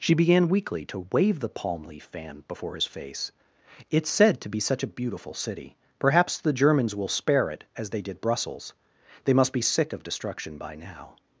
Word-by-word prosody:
She 165 - +4
began 175 +1 +5
weakly 195 +2 -1
to 95 -3 -9
wave 190 -5 +3
the 115 - -2
palm 85 -6 -6
leaf 75 -1 -16
fan 80 -4 -12
before - - -8
his - - 0
face. 70 0 -7 0.6
"It's 155 0 +2
said 210 -2 +5
to - - -9
be 110 +1 -3
such 130 +5 0
a - - -2
beautiful 125 -1 -7
city. - - -7 0.2
Perhaps 170 +6 +4
the 155 - +1
Germans 135 -5 +4
will 100 -1 -3
spare - - +2
it, - - -12
as 110 -3 -6
they 110 - -3
did 95 -2 -9
Brussels. 115 +1 -3 0.5
They 135 - +5
must 130 0 +4
be 125 - -1
sick - - +2
of - - -8
destruction 75 -1 -7
by 75 - -10
now. 85 0 -15
120 Hz, 200 wpm, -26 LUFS, -, 0.6 s, began